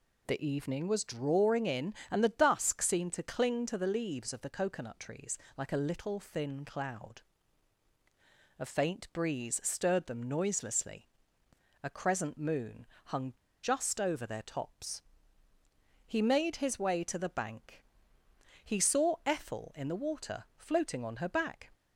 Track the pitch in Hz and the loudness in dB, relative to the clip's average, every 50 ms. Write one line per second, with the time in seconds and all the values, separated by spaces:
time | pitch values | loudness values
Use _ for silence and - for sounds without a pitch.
0 | _ _ _ _ _ - 135 - - 147 139 143 - - 131 139 160 190 220 208 | _ _ _ _ _ -2 -2 0 0 -2 -2 -2 -2 -2 -2 -2 0 0 0 0
1 | - - 120 117 127 143 160 190 208 214 226 233 226 175 135 123 139 196 - - | -2 -6 -6 -2 2 4 6 6 6 6 4 4 2 0 0 0 -2 -4 -6 -8
2 | - - 185 196 226 226 - - 302 285 208 - - - - - - - 202 175 | -8 -2 2 4 4 4 6 8 8 8 8 4 2 -2 0 2 2 2 2 2
3 | 180 175 - - 160 - - - 247 247 240 240 240 226 233 185 185 190 202 233 | 0 -2 -4 -6 -6 -6 0 2 2 2 2 0 -2 -2 -2 0 0 0 0 0
4 | 233 202 147 123 110 - - 120 - 139 - - 190 190 - - 131 110 - _ | 0 -2 -4 -4 -4 -6 -8 -6 -8 -10 -2 -2 -2 -2 -2 -6 -8 -10 -10 _
5 | - - 113 - - - - - - - - - 135 - - 143 143 147 175 - | -12 -12 -12 -14 -6 -6 -8 -8 -8 -16 -6 -6 -2 0 0 2 2 2 0 -2
6 | - 208 202 202 - - - 160 147 143 139 139 147 - - 143 139 135 120 107 | -2 -4 -4 -4 -6 -6 -4 -4 -2 -2 -4 -6 -8 -8 -4 -4 -4 -4 -6 -8
7 | - 113 113 - _ _ _ _ _ _ _ _ _ _ _ _ _ _ _ _ | -12 -14 -16 -20 _ _ _ _ _ _ _ _ _ _ _ _ _ _ _ _
8 | _ _ _ _ _ _ _ _ _ _ _ - 131 - - - 143 165 185 - | _ _ _ _ _ _ _ _ _ _ _ -10 -10 -2 2 2 2 2 0 -4
9 | - - _ 165 165 165 147 123 120 117 113 - - - - - - 180 180 - | -10 -8 _ -2 0 0 0 -2 -2 -2 -2 -2 0 -2 0 2 2 4 4 4
10 | - - 120 120 120 123 139 156 185 202 196 - - 107 - - - - - - | 2 -2 -6 -4 -2 -2 0 0 0 0 0 -2 -4 -2 -2 -2 -2 -2 -12 -14
11 | _ _ _ _ _ _ _ _ _ _ _ _ _ _ _ _ - 139 _ - | _ _ _ _ _ _ _ _ _ _ _ _ _ _ _ _ -10 -10 _ 0
12 | - 185 185 180 170 147 - - 151 151 160 139 117 107 107 110 120 - - - | 2 2 2 2 0 -4 -4 -2 -2 0 0 0 -2 -4 -10 -14 -18 -20 -20 -20
13 | _ - - 135 131 131 - _ _ _ _ _ - - 262 269 - - - - | _ -4 -4 -2 -2 -4 -8 _ _ _ _ _ 0 0 0 2 2 -2 0 0
14 | 202 185 165 127 123 110 110 107 - - - 139 - - _ _ - - - - | 2 0 0 0 -2 -6 -6 -6 -8 -6 -6 -6 -6 -6 _ _ -10 -8 -8 -10
15 | _ - - _ _ _ _ _ _ _ _ _ _ _ _ _ _ _ _ _ | _ -20 -20 _ _ _ _ _ _ _ _ _ _ _ _ _ _ _ _ _
16 | _ _ - 220 214 233 262 285 320 339 311 - 285 269 - - 196 190 180 170 | _ _ 2 2 6 6 6 6 4 2 0 0 -2 -2 0 0 2 2 2 2
17 | 170 - - 175 185 170 _ 135 113 110 113 110 - - - - _ _ _ - | 0 -2 -4 -4 -4 -2 _ -4 -4 -4 -8 -12 -16 -20 -20 -20 _ _ _ -20
18 | _ _ _ _ _ _ _ _ - - - - _ - 220 196 - - - 277 | _ _ _ _ _ _ _ _ -20 -20 -20 -20 _ -2 0 2 4 4 4 6
19 | 302 349 320 - _ 269 302 302 - - - - - - - 147 135 143 165 202 | 4 4 2 2 _ 0 0 0 -2 -8 -8 -8 -8 -10 -8 -6 -4 -2 -2 -2
20 | 277 311 311 - - - 101 104 - _ _ _ - - 311 339 320 - - 127 | -2 -4 -4 -4 -6 -8 -8 -8 -8 _ _ _ -4 2 2 2 2 2 -4 -4
21 | 120 113 113 117 170 180 - 320 330 - - _ - - - _ _ _ _ | -4 -6 -4 -4 -6 0 0 0 0 0 -6 _ -20 -20 -20 _ _ _ _